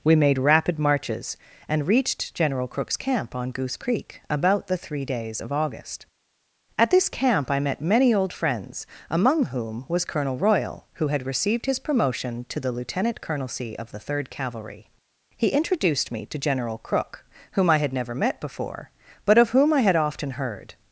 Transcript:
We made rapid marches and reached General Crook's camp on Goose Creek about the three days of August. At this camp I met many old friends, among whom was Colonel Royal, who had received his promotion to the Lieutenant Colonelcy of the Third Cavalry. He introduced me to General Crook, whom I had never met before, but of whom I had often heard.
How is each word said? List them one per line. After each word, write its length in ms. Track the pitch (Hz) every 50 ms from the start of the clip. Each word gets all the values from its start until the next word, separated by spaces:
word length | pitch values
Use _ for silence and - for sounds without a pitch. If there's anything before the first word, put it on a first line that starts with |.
| _
We 120 | 156 160
made 240 | 156 151 143 139 131
rapid 400 | 127 143 156 160 - - 165 147
marches 580 | 151 147 147 139 - - 110 107 - - - _ - - - - -
and 200 | - 156 156 143
reached 460 | 156 220 262 262 - - - - - _
General 340 | - 165 147 135 131 127
Crook's 300 | 127 - 143 131 - -
camp 380 | - - 269 269 202 127 - -
on 160 | 127 123 131
Goose 260 | 120 - 131 127 -
Creek 440 | - - - 247 170 - - - - _ _
about 380 | 156 143 156 185 202 196 -
the 100 | - 185
three 280 | 175 - - 151 143 139
days 360 | 127 131 117 113 113 110 -
of 120 | - 120
August. 540 | 139 147 156 147 110 - - - - - - _ _ _ _ _ _ _ _ _ _ _ _ _ _ -
At 120 | 226 220
this 200 | 359 370 - -
camp 400 | - - 269 262 214 156 131 -
I 100 | 139 139
met 220 | 143 143 - -
many 320 | 143 170 202 247 269 247 226
old 180 | 202 190 180
friends, 540 | - - 170 147 127 107 95 - - - - _ - - - -
among 360 | - 170 196 254 311 330 233
whom 380 | 131 123 127 113 113 110 117 131 -
was 160 | 170 180 -
Colonel 340 | - - 156 143 139 131 127
Royal, 480 | 175 214 214 147 117 95 - - _ _ _
who 140 | - 160 139
had 180 | 151 139 131
received 400 | 131 135 - - 202 226 233 -
his 140 | 269 269 -
promotion 680 | _ - 294 240 156 131 120 - - 123 117 120 123 _
to 100 | - 147
the 120 | 127 131
Lieutenant 480 | 120 123 123 - - 185 202 233 220 -
Colonelcy 560 | - - 156 143 131 127 - - 127 113 -
of 140 | - 113 -
the 100 | - 107
Third 300 | - - 147 143 143 -
Cavalry. 560 | - - 139 123 120 113 104 107 98 95 - _ _ _ _ _ _ _ _ _ _
He 120 | _ 233 202
introduced 640 | - 277 320 - 370 311 - 170 147 - - -
me 140 | 123 110 104
to 120 | - - 143
General 400 | - 151 135 131 120 117 110 -
Crook, 460 | - - - 151 - - - - _ _ _ - - _
whom 160 | - 202 185 175
I 100 | 156 151
had 140 | 151 131
never 220 | 131 127 123 123 120
met 260 | 131 190 254 - -
before, 520 | - 139 - - 117 104 90 - - - _ _ _ - - _ _
but 120 | - 208 226
of 120 | 240 220
whom 240 | - 254 285 311 311
I 80 | 277
had 140 | 226 202 170
often 360 | 165 151 151 - - - 139
heard. 440 | 127 135 139 123 107 95 98 - - _ _ _